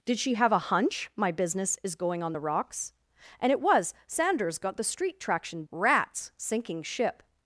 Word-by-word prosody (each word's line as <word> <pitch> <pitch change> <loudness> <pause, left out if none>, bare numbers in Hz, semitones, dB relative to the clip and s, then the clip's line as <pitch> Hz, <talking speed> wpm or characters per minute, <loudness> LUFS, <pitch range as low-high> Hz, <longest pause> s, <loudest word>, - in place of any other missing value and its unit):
"Did 245 0 0
she 245 +3 +1
have 235 0 +4
a 215 - +2
hunch 330 - +1
my 205 -4 +1
business 190 +2 0
is 195 -2 -3
going 175 0 -3
on 165 -1 -3
the 155 - -5
rocks? 150 0 -3 0.4
And 250 +2 +3
it 275 - +3
was 400 +5 +4
Sanders 325 - +1
got 190 +2 -5
the 225 - -2
Street 370 - -1
Traction. 165 -1 -3
Rats 175 +9 +2
sinking 220 -8 -4
ship!" - - -2
195 Hz, 185 wpm, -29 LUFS, 170-245 Hz, 0.4 s, have